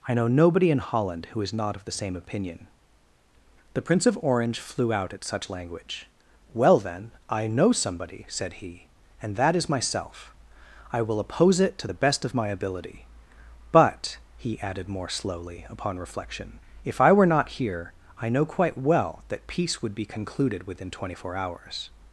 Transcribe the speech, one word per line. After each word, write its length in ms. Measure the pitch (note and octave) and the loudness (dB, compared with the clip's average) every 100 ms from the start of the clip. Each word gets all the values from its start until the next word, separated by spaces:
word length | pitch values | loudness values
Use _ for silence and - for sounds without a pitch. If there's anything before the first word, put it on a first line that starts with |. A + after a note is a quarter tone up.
| - | -2
I 80 | |
know 120 | A#2+ A#2 | 0 2
nobody 440 | C3 E3+ E3+ F3+ | 6 6 6 4
in 80 | C#3 | 2
Holland 480 | - A#2 G2 E2+ E2 | 0 -2 -2 -6 -6
who 100 | A2+ | -6
is 120 | G2 | -4
not 220 | A2 G#2+ | -2 -4
of 100 | G2 | -6
the 60 | F#2+ | -8
same 240 | - G2+ | -8 -6
opinion." 500 | F2+ - G#2+ F#2+ D#2+ - _ _ _ _ _ _ _ _ _ _ | -8 -8 -6 -6 -10 -18 _ _ _ _ _ _ _ _ _ _
The 80 | - | -6
Prince 240 | - F3+ B3 | 2 4 4
of 100 | G3+ | 2
Orange 360 | D3 B2 A#2 A2+ | 2 2 2 -2
flew 320 | - - A#2+ | -6 -2 0
out 220 | G#2+ F#2 | 0 -4
at 100 | G2 | -8
such 260 | - G2+ - | -6 -6 -6
language. 600 | F#2 F2 E2+ - - - _ _ _ _ | -10 -10 -12 -12 -14 -14 _ _ _ _
"Well, 240 | A2 C#3 D#3+ | 4 6 6
then, 320 | G2 F2 A2+ - - | 2 -12 -14 -18 -6
I 160 | A2 | -4
know 260 | A2 A2+ G3+ | -2 2 4
somebody," 540 | A#3+ G2+ F2 F2 - - | 4 -2 -4 -10 -14 -12
said 260 | - F#2 | -8 -8
he, 340 | - F#2 F2 _ _ _ - | -8 -14 -16 _ _ _ -12
"and 140 | A2 | -8
that 200 | G2+ C#3+ | 0 2
is 140 | E3+ - | 2 0
myself; 640 | C#3 - G#2 D#2+ - - - - - - - - | -2 -2 -4 -6 -16 -20 -20 -20 -20 -20 -20 -6
I 120 | A#2+ | -4
will 160 | A2+ G#2+ | 0 -2
oppose 400 | G2+ - F3 F3+ | -4 4 6 6
it 180 | F#3+ - | 2 0
to 100 | |
the 140 | G#2+ F2+ | -10 0
best 260 | C3+ C3+ | 2 2
of 80 | C3 | -2
my 140 | B2 G#2+ | -2 -2
ability; 640 | F#2+ G2 F#2 E2+ - - - - - - - - | -2 -4 -4 -10 -16 -20 -20 -20 -20 -20 -20 4
but," 460 | E3 D3+ - - - - - | 6 6 2 -12 -12 -20 -10
he 240 | A#2+ A2+ | -8 -6
added 260 | G2 F#2+ F#2 | -6 -6 -6
more 220 | F#2+ F2+ | -8 -6
slowly, 580 | - G2+ F2 F2 F2+ - | -6 -6 -6 -10 -14 -16
upon 300 | G#2+ G#2 F2+ | -6 -6 -6
reflection, 640 | E2+ - - - G#2 - - - | -8 -10 -10 -12 -12 -16 -20 -10
"if 160 | C3 - | -8 6
I 100 | C3+ | 8
were 160 | G3+ F#3 | 8 8
not 320 | D#3 - - | 4 0 -2
here, 340 | A#2+ F2 E2+ - - - | -4 -4 -10 -18 -20 -8
I 100 | A2+ | 0
know 160 | B2+ | 0
quite 340 | D#3 - E3+ - | 0 2 0 0
well 460 | C3+ E3 F2+ - - | 2 2 2 -6 -10
that 220 | G2+ - | -10 -6
peace 340 | - F3 - | -4 -4 -4
would 140 | A2+ G2+ | -6 -6
be 80 | |
concluded 600 | G#2 A2 G2+ - C3+ F#2 | -8 -8 -8 -2 0 -2
within 260 | F#2 F2+ F#2 | -8 -10 -10
twenty 240 | - F#2 | -8 -10
four 200 | F2 F#2 | -8 -8
hours." 560 | F#2 F#2 E2+ - - - - - | -6 -6 -8 -12 -12 -12 -18 -20